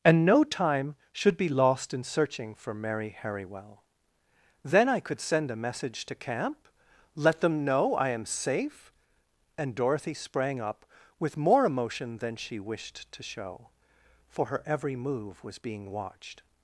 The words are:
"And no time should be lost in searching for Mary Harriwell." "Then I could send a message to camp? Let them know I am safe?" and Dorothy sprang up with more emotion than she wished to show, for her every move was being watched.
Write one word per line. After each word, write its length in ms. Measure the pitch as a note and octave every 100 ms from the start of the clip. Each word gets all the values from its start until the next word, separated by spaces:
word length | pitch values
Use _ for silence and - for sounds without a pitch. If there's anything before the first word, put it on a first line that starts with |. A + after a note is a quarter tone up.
"And 220 | E3+ E3
no 180 | E3 C4
time 520 | D4+ - E3+ C#3 C#3 D3 _
should 260 | - G3+ E3+
be 120 | F3+
lost 440 | C3 C3 C3 -
in 100 | C3
searching 520 | B2 - D3 - A2
for 180 | G#2+ -
Mary 360 | G#2+ A2 A2 G#2+
Harriwell." 760 | F#2 A2 G2+ F#2 G2 G#2 G#2 _ _ _ _ _ _ _ _
"Then 260 | C3+ F3+ B3+
I 100 | A#3
could 200 | - D3+
send 320 | - D#3+ D3
a 40 |
message 500 | A2+ A#2 - C3+ A2 -
to 80 |
camp? 420 | C3+ - A#2 A3 D4+ _ _ _ _ _
Let 260 | - D#3 D#3+
them 220 | E3+ D#3
know 320 | C#3 C3+ A3+
I 140 | B3 C3+
am 160 | A#2
safe?" 680 | G#2+ - - C#3+ C#4+ - - _ _ _ _ _ _ -
and 180 | C3+
Dorothy 380 | A#2 B2 D3 -
sprang 460 | D3 - C#3 C3+ C3
up 260 | G#2+ - _ - - _
with 180 | D#3 D#3
more 280 | D#3 C4
emotion 520 | A#3+ B2+ A#2 - B2 A#2
than 180 | A#2
she 240 | A2+ - A2+
wished 520 | G2 G#2+ - - -
to 100 | -
show, 480 | - - F#2+ F2+ A#2 _ _ _ _ _ _
for 200 | - C#3
her 160 | C#3
every 300 | - D3 D3
move 480 | B2+ C3 C3 G#2 F2+
was 160 | A2+ -
being 320 | A#2+ G#2+ G2
watched. 520 | G2+ F#2+ - - - _ _